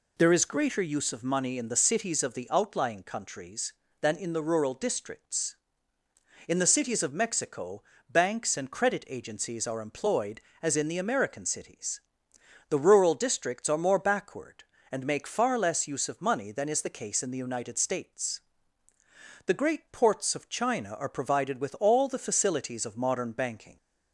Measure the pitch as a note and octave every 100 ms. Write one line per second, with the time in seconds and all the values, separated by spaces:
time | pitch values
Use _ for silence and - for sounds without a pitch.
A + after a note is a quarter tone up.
0 | _ - E3+ E3+ - C#4 D4 - F3 D3
1 | - B2 B2 C3+ B2+ B2+ A2+ A#2+ - A3+
2 | G3 D3+ C3+ B2+ A#2+ E3 G#3 F#3 B2+ G2+
3 | - A#2 F#2+ G#2+ F2 G#2+ - _ _ _
4 | D3+ E3 F#3 E3 D#3 E3 C#3 B2+ B3 -
5 | - E2 _ - - - _ _ _ _
6 | _ _ _ - - F3 F3+ D4 B3+ A3+
7 | D#3 D3+ A3+ - A2+ - F2+ G2+ _ -
8 | _ E3 F#3 A3+ - - C3+ - B3+ E3+
9 | - B2+ A2+ G#2+ - A#2 A#2+ A2+ G#2+ -
10 | G#3 D#3+ G#2 A2 _ _ E3 D3+ D3+ F3
11 | F#3+ C4+ G3 - F#2 - - - - -
12 | _ _ _ _ _ - _ D3 D#3+ G#3
13 | F3+ D#3 B3 - C3 B2 - D3+ F3 G3
14 | G3+ G3+ - G#2 - - - _ _ C3+
15 | C3 C#3+ - - B3+ B3 F3 D#3 - C#3
16 | - B2+ G3 G3+ G#2 G#2+ C#3+ D3+ F3+ -
17 | G#2+ - C3 B2+ B2+ B2 A#2+ A#2 - F#3
18 | - - - - _ _ _ _ _ _
19 | _ - - - - F#3 D4+ D4+ _ -
20 | A3+ F#3+ - D3 - - B3 G#3+ G2+ G#2+
21 | C#3 - B2+ C#3+ C#3 C3 C#3 - G#3 B3
22 | C4+ B3+ - - G3+ D3+ - A#2 A#2 G#2+
23 | B2+ B2 A#2+ A2 B2+ A2 - - _ _
24 | _